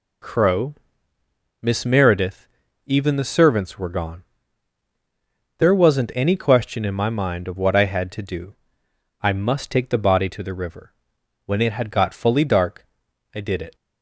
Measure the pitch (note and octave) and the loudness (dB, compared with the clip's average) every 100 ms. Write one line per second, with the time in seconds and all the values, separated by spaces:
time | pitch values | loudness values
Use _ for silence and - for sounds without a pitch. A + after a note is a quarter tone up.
0 | _ _ - A#2+ G2+ F2+ C3+ D3 _ _ | _ _ -6 2 2 2 -4 -10 _ _
1 | _ _ _ _ _ _ A#2 A#2 A#2+ C3 | _ _ _ _ _ _ -4 -2 2 4
2 | C3+ G2 F#2+ - _ _ _ _ - C#3 | 6 4 -2 -4 _ _ _ _ -4 -2
3 | C#3+ C#3 C3 - D#3+ A2 F#2 - F2+ F2 | 0 -2 -4 4 4 4 -4 -8 -6 -6
4 | E2 F2 _ _ _ _ _ _ _ _ | -8 -12 _ _ _ _ _ _ _ _
5 | _ _ _ _ _ _ E3 G3 E3+ C3+ | _ _ _ _ _ _ 2 6 4 4
6 | A#2 B2 C#3+ F#3+ - B2+ - A2+ G#2 G2 | -2 -2 0 0 4 2 2 -6 -4 -2
7 | G#2+ A2+ F#2+ F2 F2+ F2+ F#2+ G2 G2+ F#2+ | -2 -2 -4 -4 -8 -2 2 2 2 -2
8 | F#2 - G2+ F2 F#2 - _ _ _ _ | -6 -8 -8 -10 -10 -20 _ _ _ _
9 | _ _ G2+ G2 G#2 C#3 - C#3 B2 A#2 | _ _ -2 -2 -2 -4 -2 -4 -2 -2
10 | G2+ F#2 F#2+ - F#2+ F#2 F2 - - _ | 2 0 0 -6 -10 -8 -10 -10 -20 _
11 | _ _ _ _ - G2+ A#2 G#2 A2+ G#2 | _ _ _ _ -4 0 0 -2 -4 0
12 | F2+ - A#2+ B2+ D3+ G2+ F2+ - _ _ | 0 0 0 0 2 2 2 -6 _ _
13 | _ _ _ G#2+ G2+ F#2 E2+ _ _ _ | _ _ _ -12 -6 -6 -6 _ _ _